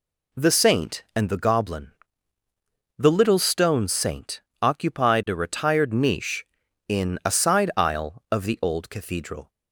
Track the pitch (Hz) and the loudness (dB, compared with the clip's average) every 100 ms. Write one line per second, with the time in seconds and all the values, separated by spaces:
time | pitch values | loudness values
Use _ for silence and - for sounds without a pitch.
0 | _ _ _ - 156 - 226 120 78 - | _ _ _ 0 2 4 4 2 -2 -10
1 | _ 113 101 95 110 113 107 80 73 _ | _ -2 -2 0 2 0 -2 -10 -12 _
2 | _ _ _ _ _ _ _ _ _ - | _ _ _ _ _ _ _ _ _ 2
3 | 143 175 226 190 - - 175 139 98 - | 4 4 4 4 2 2 2 2 0 -2
4 | 101 69 - - _ _ 120 147 165 - | -4 -6 -12 -16 _ _ -2 0 -6 0
5 | 123 113 104 85 85 - 151 156 143 110 | 2 2 0 -4 -4 -2 0 0 0 0
6 | 139 92 - - - _ _ _ - 101 | 0 0 -6 -8 -12 _ _ _ -4 -2
7 | 92 90 95 - 170 190 190 - 82 78 | -2 -2 -2 0 2 2 0 0 0 -2
8 | 78 95 _ 110 95 - 92 80 - - | -8 -12 _ -4 -2 -2 -2 -4 -6 -14
9 | - 87 - 78 - _ _ | -8 -8 -8 -14 -16 _ _